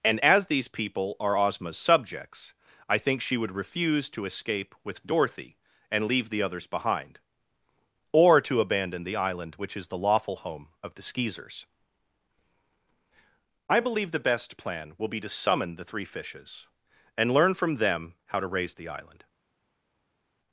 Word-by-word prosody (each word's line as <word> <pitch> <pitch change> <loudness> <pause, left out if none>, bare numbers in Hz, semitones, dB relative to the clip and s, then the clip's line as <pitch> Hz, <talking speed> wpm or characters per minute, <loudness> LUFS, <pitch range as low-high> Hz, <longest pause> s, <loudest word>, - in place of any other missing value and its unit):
"And 110 0 +3
as 195 -1 +8
these 135 -4 0
people 100 -2 -4
are 100 0 0
Ozma's 100 -5 0
subjects, - - +1 0.4
I - - +4
think 135 -3 0
she 125 - 0
would 110 -5 -4
refuse 150 - -1
to - - -7
escape 95 +1 -3
with - - -10
Dorothy - - -1 0.3
and 105 0 +1
leave 125 -2 +1
the 105 -2 -2
others 90 -2 -4
behind, - - -3 0.9
or 165 +2 +9
to 125 -5 +1
abandon 95 -3 -1
the 90 - -5
island 90 -4 -3
which 100 0 -8
is 90 -4 -8
the 90 - -7
lawful 105 +3 +1
home 75 -1 -11
of - - -12
the - - -15
Skeezers. 115 -8 -4 2.0
I 235 - +6
believe 215 -7 -2
the 155 - 0
best 120 -4 -1
plan 75 -3 -8
will 110 0 -4
be 110 - -5
to 105 0 -9
summon 85 - +2
the 90 +1 -13
three - - -7
fishes - - -12 0.5
and 115 +2 +2
learn 160 +8 +6
from 175 -5 -1
them 85 -7 0
how 100 - -2
to 95 - -4
raise 90 -1 -2
the - - -14
island." - - -13
105 Hz, 160 wpm, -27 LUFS, 95-130 Hz, 2.0 s, or